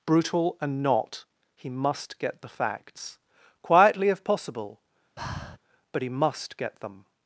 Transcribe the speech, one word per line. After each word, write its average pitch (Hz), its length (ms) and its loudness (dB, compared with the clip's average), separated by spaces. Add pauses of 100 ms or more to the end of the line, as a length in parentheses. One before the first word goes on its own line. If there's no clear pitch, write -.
Brutal 165 560 2
and 139 200 -2
not, 135 440 0 (300)
he - 140 -12
must 135 500 -4
get - 220 -6
the 131 60 -16
facts, - 680 -8 (440)
quietly 196 480 6
if 190 140 -2
possible, 113 560 -4 (1120)
but 127 100 -2
he 127 60 -4
must 135 480 -2
get 117 240 -8
them. 98 240 -12 (200)